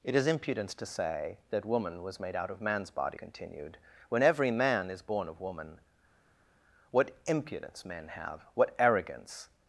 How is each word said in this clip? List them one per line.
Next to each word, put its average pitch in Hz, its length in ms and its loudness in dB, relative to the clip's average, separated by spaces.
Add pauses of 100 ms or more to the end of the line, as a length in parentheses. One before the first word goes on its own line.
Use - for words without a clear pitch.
"It 127 120 -2
is 135 100 6
impudence 135 500 0
to - 120 -8
say 80 500 -4 (140)
that 104 120 -2
Woman 101 380 -2
was 92 180 -10
made 92 160 -8
out 90 140 -4
of 98 100 -10
Man's 104 300 -2
body," 69 300 -4
continued, 82 640 -12 (300)
"when 120 160 2
every 143 260 6
man 113 400 2
is 92 120 -8
born 101 260 -4
of 80 120 -12
woman. 80 400 -10 (1120)
What - 240 4 (100)
impudence - 600 -2
men 82 240 -10
have, 80 440 -10
what - 240 4
arrogance!" 92 720 2 (200)